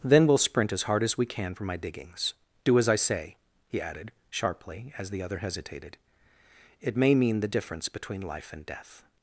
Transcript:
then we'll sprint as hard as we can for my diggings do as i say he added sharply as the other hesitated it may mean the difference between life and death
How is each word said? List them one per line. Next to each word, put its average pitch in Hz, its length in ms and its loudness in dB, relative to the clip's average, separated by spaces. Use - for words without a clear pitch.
then 147 220 8
we'll 143 140 6
sprint - 340 2
as 95 100 -4
hard 107 200 2
as 113 140 -2
we 123 80 2
can 95 280 -6
for 98 140 -8
my 90 100 -4
diggings 85 580 -8
do 123 160 6
as 113 80 4
i 110 80 4
say 90 420 -4
he - 140 -4
added 80 320 -10
sharply 101 680 -6
as 95 120 -8
the 98 120 -6
other 92 180 -6
hesitated 87 580 -8
it 117 160 -6
may 135 200 6
mean 117 260 4
the 104 100 -2
difference 82 380 -4
between - 320 -10
life 76 320 -10
and 76 120 -14
death - 380 -16